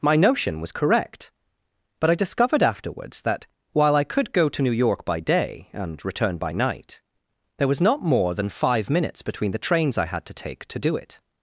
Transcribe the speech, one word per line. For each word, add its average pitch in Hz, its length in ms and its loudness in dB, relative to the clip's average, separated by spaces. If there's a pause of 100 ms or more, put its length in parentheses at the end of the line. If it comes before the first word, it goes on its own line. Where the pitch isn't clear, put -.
My 151 140 4
notion 160 460 2
was 82 100 -6
correct, - 600 -2 (680)
but 160 100 2
I 170 40 4
discovered 226 480 2
afterwards - 600 -2
that - 240 -4 (260)
while 147 240 4
I 143 80 4
could - 280 -2
go 165 160 4
to 143 140 -2
New 127 100 2
York 117 320 0
by 85 160 -2
day 85 520 -2
and 85 320 -8
return 92 340 -2
by 82 160 -4
night, 104 500 -6 (560)
there 139 100 2
was 139 120 -2
not 233 220 2
more 110 320 2
than 101 140 -2
five 117 400 -2
minutes 151 340 -2
between 107 280 -4
the 104 80 -4
trains 160 400 0
I 85 80 0
had 85 200 -6
to - 80 -14
take - 320 -10
to - 120 -8
do 151 180 0
it. - 240 -12 (220)